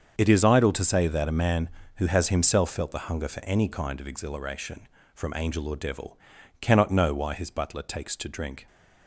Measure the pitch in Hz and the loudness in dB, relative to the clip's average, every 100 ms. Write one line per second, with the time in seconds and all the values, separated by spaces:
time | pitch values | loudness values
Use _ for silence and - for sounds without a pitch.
0 | _ - 107 101 107 123 113 - 90 95 | _ 0 4 6 8 6 4 2 0 2
1 | 85 78 76 78 85 85 82 - - - | 2 0 0 0 2 0 -2 -8 -20 -4
2 | 90 95 82 92 82 104 87 - 80 73 | 2 2 2 2 4 2 0 -2 -6 -8
3 | - 80 73 - - 101 101 - 71 69 | -6 -6 -6 -8 -2 0 0 -2 -6 -6
4 | 69 65 76 71 67 71 - 80 - _ | -10 -10 -10 -8 -8 -10 -12 -14 -18 _
5 | _ - 80 73 80 76 73 76 73 67 | _ -8 -6 -4 -4 -4 -6 -6 -6 -8
6 | - _ - - - _ - 107 104 95 | -12 _ -20 -20 -20 _ 4 4 6 4
7 | 82 71 73 73 82 - 73 73 - 82 | 2 0 -4 -6 -8 -6 -8 -10 -10 -12
8 | 71 - 73 69 76 65 - _ _ _ | -10 -10 -10 -10 -10 -12 -20 _ _ _